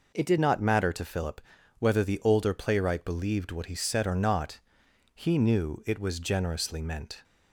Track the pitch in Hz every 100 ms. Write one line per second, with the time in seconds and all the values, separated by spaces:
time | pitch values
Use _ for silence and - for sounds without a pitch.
0 | _ - 147 175 151 - 104 107 92 -
1 | 87 87 78 - - - _ _ 113 107
2 | 98 101 110 107 104 92 - 104 92 85
3 | - 85 98 107 87 85 85 87 - 113
4 | 101 90 107 98 76 - _ _ _ _
5 | _ - 165 165 113 110 78 - - 104
6 | 98 85 82 95 90 80 - 80 80 78
7 | 78 - _ _ _